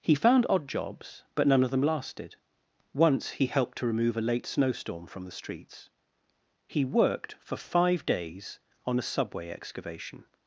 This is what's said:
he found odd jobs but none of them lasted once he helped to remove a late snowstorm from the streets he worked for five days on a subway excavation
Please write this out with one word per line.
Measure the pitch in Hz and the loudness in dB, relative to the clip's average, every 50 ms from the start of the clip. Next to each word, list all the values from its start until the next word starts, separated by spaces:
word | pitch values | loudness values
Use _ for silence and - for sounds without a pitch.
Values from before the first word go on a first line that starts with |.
| _ | _
he | - 151 | 2 2
found | 139 - 233 262 254 226 - | 4 6 6 6 6 4 4
odd | 196 175 147 | 0 0 0
jobs | 135 - 98 82 87 104 - - - - - _ _ _ | -2 -4 -4 -4 -4 -8 -12 -16 -20 -20 -20 _ _ _
but | - 143 | 2 4
none | 143 135 127 | 4 6 4
of | 131 123 | 4 2
them | 135 127 | 2 0
lasted | 135 156 160 143 - - - - 85 87 - _ _ _ _ _ _ _ _ _ _ _ - | 0 0 0 -2 -6 -10 -12 -12 -12 -12 -14 _ _ _ _ _ _ _ _ _ _ _ 0
once | 139 165 160 135 117 - - | 2 4 4 4 2 -2 -8
he | - - 135 | -2 0 -2
helped | 123 - 143 127 - - | 2 2 0 0 0 -2
to | - 127 | -4 -2
remove | 120 110 113 117 117 107 | 0 2 2 2 2 2
a | 113 | 0
late | 110 117 120 120 - | 0 0 -2 -2 -4
snowstorm | - - 143 135 131 123 - - - 90 85 87 | -2 0 2 2 2 0 -4 -6 -8 -8 -8 -10
from | 85 - 95 92 | -10 -10 -10 -10
the | 92 | -10
streets | - - - - 95 78 - _ - - - _ _ _ _ _ _ _ _ _ _ _ _ _ _ _ _ | -12 -12 -10 -10 -10 -10 -12 _ -20 -20 -20 _ _ _ _ _ _ _ _ _ _ _ _ _ _ _ _
he | _ - 151 135 | _ -2 -2 0
worked | 127 156 233 196 110 98 104 - - - _ | 2 4 4 4 4 2 -2 -6 -14 -16 _
for | _ - 127 | _ -8 -8
five | 113 - - - 175 180 180 180 160 - | -8 -8 0 2 2 4 4 2 0 0
days | - 113 90 87 82 85 95 - - - _ _ _ _ _ _ | -2 -2 -2 -2 -8 -10 -12 -14 -14 -16 _ _ _ _ _ _
on | 127 123 123 | -2 -2 -2
a | 117 | -2
subway | - - - 127 - - 95 85 85 | -2 -4 -4 -4 -4 -4 -10 -8 -8
excavation | 85 - - - - - 87 85 82 82 - - - - - _ _ _ _ | -10 -10 -12 -12 -12 -10 -10 -8 -10 -10 -12 -14 -14 -16 -20 _ _ _ _